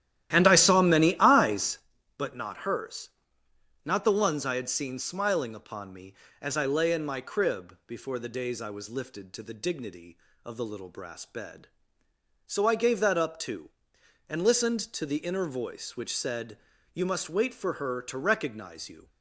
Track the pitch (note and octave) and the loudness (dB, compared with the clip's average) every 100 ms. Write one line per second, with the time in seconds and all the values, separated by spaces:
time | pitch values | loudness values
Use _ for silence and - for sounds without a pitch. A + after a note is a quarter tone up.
0 | _ _ _ E3 F#3 F#3 - F#3+ F#3 D#3+ | _ _ _ 6 8 8 8 6 8 6
1 | D#3+ - G#3 C#4 C3 G2+ - - _ _ | 6 6 8 8 4 0 -6 -8 _ _
2 | _ - C3+ B2 G#2+ F#2+ G3 D3 F2+ - | _ 4 4 4 -8 -6 -4 -4 -4 -12
3 | - _ _ _ _ _ _ _ C#3+ G3 | -16 _ _ _ _ _ _ _ -2 2
4 | G#3+ G3+ G3+ D3+ C3+ B2+ B2+ - C#3 C3 | 2 4 2 0 -2 -4 -4 -4 -4 -6
5 | - F#3 G3+ F#3 A#2+ A2 - G#2+ G2 F#2+ | -8 -2 0 0 -2 -8 -12 -10 -10 -14
6 | F#2+ _ - _ C#3+ D3+ C3+ D3 E3 E3 | -18 _ -20 _ -4 -2 0 0 0 0
7 | D3+ C3 - G#3 F#3 G#2 F2 - _ A#2 | -4 -8 -6 0 0 0 -8 -20 _ -12
8 | - B2 A#2 A#2 B2 A#2 A2 G2+ G2+ B2 | -6 -6 -6 -6 -6 -6 -8 -10 -8 -8
9 | B2+ G#2 F#2 G#2 G#2+ A2 F3 D#3+ A2+ F2 | -8 -12 -14 -14 -12 -8 -6 -6 -8 -12
10 | E2+ E2+ _ _ - A#2 A2+ G#2 F#2 F#2 | -20 -20 _ _ -14 -8 -8 -8 -12 -12
11 | F2 E2 - A#2 F#2+ E2+ - _ _ _ | -14 -14 -14 -12 -12 -16 -20 _ _ _
12 | _ _ _ _ _ - G#3+ A3 A#3 G#3+ | _ _ _ _ _ 0 2 2 2 4
13 | G#3 F3 D#3+ - - G2 - _ _ _ | 2 2 0 -4 -8 -8 -12 _ _ _
14 | _ _ _ D#3+ G3 A#3 A#3 A3+ - - | _ _ _ 0 2 2 0 -2 -6 -8
15 | D3+ D3 F3 F#3+ E3+ B2+ G#2+ F2 - - | -4 -4 -4 -4 -4 -4 -6 -8 -12 -8
16 | A2 - C3+ A#2+ A#2 - _ _ _ D#3+ | -6 -4 -4 -4 -8 -14 _ _ _ -6
17 | F3+ F3+ - F3 B3+ - F#3 - C#3 B2 | -2 -2 -2 -2 -2 -2 -6 -4 -4 -6
18 | B2 C3 E3+ G#3+ D3 G#2+ F#2 E2 - D#2 | -6 -4 0 0 -2 -8 -14 -14 -16 -18
19 | - _ | -20 _